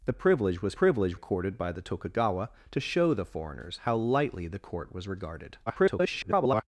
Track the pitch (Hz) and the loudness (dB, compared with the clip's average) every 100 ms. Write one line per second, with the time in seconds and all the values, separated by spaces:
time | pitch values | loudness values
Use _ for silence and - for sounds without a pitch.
0 | - 123 185 165 98 90 101 - 190 131 | -4 0 4 4 2 0 -4 2 4 4
1 | 92 87 - 95 92 95 87 87 - - | 0 0 -4 -2 -2 -4 -6 -6 -6 -6
2 | 90 113 113 92 110 - - - - 180 | -4 0 0 0 -4 -10 -6 -6 -2 2
3 | 170 110 87 80 78 64 87 - - 113 | 2 2 -2 -6 -8 -10 -12 -6 0 0
4 | 117 135 147 90 85 92 - 87 78 92 | 2 2 2 -2 -8 -8 -8 -8 -8 -10
5 | 95 95 85 82 - - - - 190 - | -8 -8 -8 -12 -14 -8 -10 2 2 4
6 | 180 - - 202 135 - - | 0 -2 0 2 4 2 0